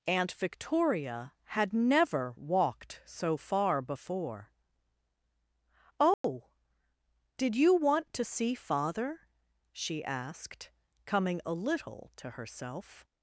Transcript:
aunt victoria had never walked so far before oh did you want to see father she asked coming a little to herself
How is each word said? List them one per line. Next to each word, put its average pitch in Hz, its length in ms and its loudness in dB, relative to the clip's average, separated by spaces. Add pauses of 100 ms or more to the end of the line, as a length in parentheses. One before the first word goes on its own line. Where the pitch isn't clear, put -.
aunt 185 240 2
victoria 170 1000 -2 (100)
had 208 300 -2
never 226 640 4
walked 156 680 0
so 160 300 -2
far 190 460 0
before 131 720 -6 (1500)
oh 277 540 2 (840)
did 247 200 0
you 330 180 8
want 311 380 2
to 247 100 -4
see 240 320 -2
father 175 720 -2 (460)
she - 320 -6
asked - 680 -8 (340)
coming 185 400 0
a 170 80 -4
little 180 640 -6
to - 160 -12
herself 127 760 -12 (180)